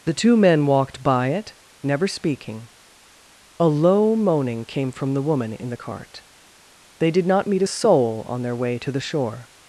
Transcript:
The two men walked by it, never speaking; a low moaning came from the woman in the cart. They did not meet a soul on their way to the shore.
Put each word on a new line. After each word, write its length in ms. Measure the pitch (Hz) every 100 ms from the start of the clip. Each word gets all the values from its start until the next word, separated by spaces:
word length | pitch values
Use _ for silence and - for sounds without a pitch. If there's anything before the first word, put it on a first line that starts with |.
The 100 | -
two 200 | 151 226
men 300 | 233 190 156
walked 380 | 143 139 135 -
by 240 | 135 127 127
it, 260 | 175 214 - _ -
never 240 | 139 143 190
speaking; 640 | - 175 135 - 110 113 _ _ _ _ - _ _ _ -
a 80 | 170
low 480 | 147 170 196 214
moaning 480 | 226 202 156 127 117
came 300 | 117 147 131
from 200 | - 135
the 80 | 139
woman 300 | 143 147 113
in 160 | 107 123
the 160 | 120
cart. 400 | - 98 - - - - - _ _ _ - -
They 100 | 165
did 160 | 170 175
not 220 | 190 196
meet 160 | 190
a 100 | 190
soul 540 | - 233 160 117 110 -
on 140 | 123
their 160 | 123 120
way 200 | 123 120
to 140 | -
the 80 | 135
shore. 500 | - 156 120 117 120 -